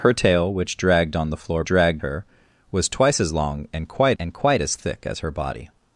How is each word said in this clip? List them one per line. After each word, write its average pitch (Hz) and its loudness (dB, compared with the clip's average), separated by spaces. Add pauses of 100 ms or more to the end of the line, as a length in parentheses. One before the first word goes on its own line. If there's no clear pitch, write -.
Her 123 4
tail, 90 2
which 92 -4
dragged 85 2
on 80 -2
the 78 -6
floor 80 -4
dragged 85 2
her, 73 -6 (440)
was 90 -2
twice 135 2
as 80 0
long 73 -2
and 80 -6
quite 135 2
and 85 -6
quite 139 0
as 71 -2
thick - -8
as - -6
her 78 -6
body. 69 -8 (240)